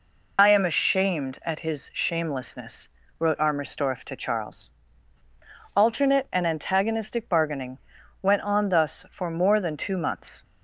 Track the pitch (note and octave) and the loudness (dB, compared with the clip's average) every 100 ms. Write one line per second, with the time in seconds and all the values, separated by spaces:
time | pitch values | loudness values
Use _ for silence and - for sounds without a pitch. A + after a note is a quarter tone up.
0 | _ _ _ - G#3 G#3 F#3 - - F#3+ | _ _ _ 2 4 6 2 0 0 2
1 | G3 E3 C3+ C3 - D#3 D#3+ D3 - - | 0 0 -4 -6 -8 -4 -2 -2 -2 -2
2 | - E3 E3 C#3 A#2+ - A#2 - - _ | -2 -2 -2 0 0 -2 -2 -4 -4 _
3 | - _ E3 - D#3 C#3+ C#3 - C#3 C3 | -20 _ -2 2 0 -2 -6 -2 -2 -2
4 | - C3 - A#2 A2 - - _ _ - | -8 -8 -4 -4 -4 -6 -6 _ _ -20
5 | _ _ - - - - - - A3+ A3+ | _ _ -20 -20 -20 -20 -4 2 2 4
6 | C#4 C#4 - F#3 F3 D#3+ - F#3+ G#3 A3+ | 2 2 0 -2 -2 -2 0 0 0 -2
7 | G#3+ A#3+ - E3+ D3+ C#3+ B2+ C3 - - | -2 -6 0 0 0 -2 -8 -10 -18 -20
8 | - _ F#3+ G3+ G#3 G3+ G3+ F3 D3+ - | -20 _ 0 2 2 0 2 2 2 -2
9 | - - F3 E3 F#3+ G#3+ F3+ D3+ - F#3+ | -6 -6 -4 0 2 2 0 -4 -4 -2
10 | D3 G2 - - - _ | -2 0 -2 -2 -10 _